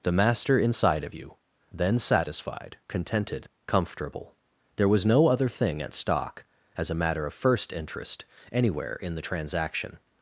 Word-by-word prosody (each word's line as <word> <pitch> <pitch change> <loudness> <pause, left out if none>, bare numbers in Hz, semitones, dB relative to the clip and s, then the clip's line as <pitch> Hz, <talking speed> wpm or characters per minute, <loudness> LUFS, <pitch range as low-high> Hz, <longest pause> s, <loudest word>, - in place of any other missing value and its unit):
The 90 - +1
Master 115 +7 +4
inside 115 -11 +3
of - - -9
you - - -14 0.4
then 95 +7 +1
satisfied, 115 - 0
contented, 105 +4 -3 0.2
comfortable; - - -3 0.4
there 100 -2 +4
was 105 -1 +4
no 140 +9 +7
other 130 -2 +3
thing 75 -9 -2
at 70 - -7
stock, - - -1 0.3
as - - -3
a - - -1
matter 80 -2 -1
of 75 - -7
first 125 -5 +2
interest, 80 -2 -6 0.3
anywhere 120 -4 0
in 85 -2 -5
the 80 - -7
transaction. 80 -1 -3
100 Hz, 155 wpm, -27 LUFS, 80-120 Hz, 0.4 s, no